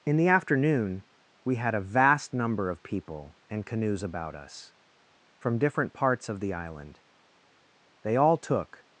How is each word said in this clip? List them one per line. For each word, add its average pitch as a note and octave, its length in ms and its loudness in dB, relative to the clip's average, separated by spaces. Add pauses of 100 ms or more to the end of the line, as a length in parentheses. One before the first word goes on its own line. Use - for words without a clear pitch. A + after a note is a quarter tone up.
In D3 140 2
the E3 120 4
afternoon, C3+ 720 2 (420)
we B2+ 120 0
had A#2 180 -2
a G2 160 -4
vast C3+ 420 4
number A2+ 380 0
of E2+ 100 -8
people D#2 560 -8 (140)
and G#2+ 160 -6
canoes G#2+ 340 -2
about E2 320 -8
us, - 400 -18 (640)
from A#2 220 -2
different C#3 340 -2
parts B2+ 340 -2
of G2+ 120 -6
the G2 140 -4
island. D#2+ 480 -12 (1000)
They A2 140 0
all D#3 220 4
took - 460 -4 (160)